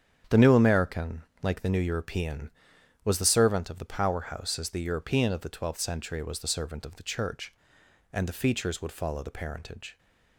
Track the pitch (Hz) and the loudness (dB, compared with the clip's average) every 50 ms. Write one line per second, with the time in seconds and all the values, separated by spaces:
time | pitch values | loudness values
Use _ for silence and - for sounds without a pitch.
0 | _ _ _ _ _ - - 113 120 135 131 120 113 113 104 95 90 - - 87 | _ _ _ _ _ 4 8 10 10 10 10 10 8 8 6 6 4 2 -2 -6
1 | 82 82 82 80 - _ _ _ - 95 90 - - 95 95 92 90 85 82 82 | -6 -6 -8 -10 -12 _ _ _ -2 -2 -2 -2 0 0 2 2 2 0 -2 -2
2 | 80 - - 95 85 80 78 76 73 78 _ _ _ _ _ _ _ _ _ _ | -4 -4 -4 -4 -4 -4 -6 -8 -10 -14 _ _ _ _ _ _ _ _ _ _
3 | _ 107 95 - 92 - - 117 117 110 104 92 87 - 85 - - - - - | _ -2 0 2 2 2 4 6 4 4 4 0 -4 -4 -10 -12 -12 -10 -4 -2
4 | 101 95 87 87 - - - - 90 - - - 82 - - 87 85 85 85 80 | 0 0 0 -2 -6 -8 -12 -10 -8 -8 -8 -6 -8 -6 -6 -4 -2 -2 -4 -4
5 | - - 135 135 127 107 92 82 - - - - 90 85 80 - - - 85 80 | -2 0 0 2 2 2 0 -4 -6 -10 -10 -6 -6 -6 -4 -6 -6 -6 -6 -6
6 | - - 85 80 76 78 80 - - - - 87 80 78 80 73 - 73 85 - | -6 -8 -8 -8 -6 -6 -8 -8 -6 -6 -4 -4 -6 -8 -8 -12 -12 -14 -16 -12
7 | - - - - 110 90 - - - - _ _ _ _ _ _ _ _ _ _ | -10 -8 -6 -4 -4 -6 -6 -10 -14 -18 _ _ _ _ _ _ _ _ _ _
8 | _ _ - 101 92 87 - - - 127 120 - - 90 82 - - 80 - - | _ _ -6 -4 -4 -4 -4 -2 0 0 0 0 -4 -6 -6 -6 -8 -10 -8 -6
9 | 87 80 73 71 67 65 - - 85 78 73 - 80 - - - - - - _ | -4 -4 -4 -6 -8 -10 -10 -10 -10 -10 -10 -12 -12 -14 -16 -16 -16 -18 -20 _
10 | _ _ _ _ _ _ _ | _ _ _ _ _ _ _